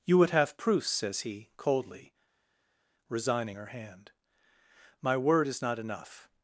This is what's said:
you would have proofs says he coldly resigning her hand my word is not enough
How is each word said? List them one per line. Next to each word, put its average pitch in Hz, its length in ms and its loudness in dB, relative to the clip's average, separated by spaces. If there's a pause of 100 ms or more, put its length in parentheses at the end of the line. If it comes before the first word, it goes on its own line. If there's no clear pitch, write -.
you 180 140 4
would 175 140 6
have 151 260 2
proofs 214 320 0
says 98 300 -4
he 107 380 -10
coldly - 580 -4 (920)
resigning 117 480 -2
her 104 120 -12
hand 104 440 -16 (920)
my 131 160 0
word 147 320 4
is 131 140 -6
not 120 180 -2
enough - 480 -12 (160)